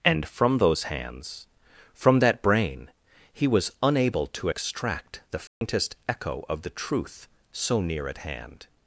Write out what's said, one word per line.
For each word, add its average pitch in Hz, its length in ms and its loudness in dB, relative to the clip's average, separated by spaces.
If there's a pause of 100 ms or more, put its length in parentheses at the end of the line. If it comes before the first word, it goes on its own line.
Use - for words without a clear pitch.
And 80 240 2
from 127 300 2
those 87 260 4
hands, 64 640 -10 (460)
from 131 260 6
that 120 220 4
brain 95 480 0 (420)
he - 160 -2
was 110 240 2 (120)
unable 127 440 2
to - 220 -4
extract - 760 -6 (100)
the - 60 -6
faintest - 580 -4 (120)
echo 76 400 -6
of 80 140 -4
the 87 80 -6
truth - 580 -6 (240)
so - 280 -2
near 80 280 -2
at 67 100 -8
hand! 62 500 -12 (180)